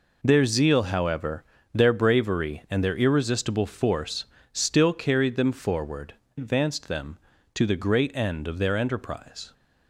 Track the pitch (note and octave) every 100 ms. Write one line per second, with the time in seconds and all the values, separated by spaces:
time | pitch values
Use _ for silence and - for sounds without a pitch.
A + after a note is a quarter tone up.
0 | _ _ A#2+ D3 B2+ A2 D#3 C#3 F#2+ F#2
1 | E2+ D#2+ D#2 D#2 _ _ _ A2 A#2+ A2+
2 | A2+ B2 G#2+ F2+ D#2 D2+ - G2 F#2 F2+
3 | B2+ D3 A#2 B2 - G#2 G2+ - A#2+ E2
4 | - - - _ _ - - D3+ E3 E3+
5 | - C3 C3 A#2+ C3 B2 - E2+ D2 C#2+
6 | D2 - _ - A#2+ B2+ D3+ D3 - D#2
7 | C#2+ D#2+ _ _ _ - A2 F2+ G2 A2+
8 | C#3 C3+ G#2+ D#2+ D#2+ E2 G2 G2+ B2 B2
9 | - - - - - _ _ _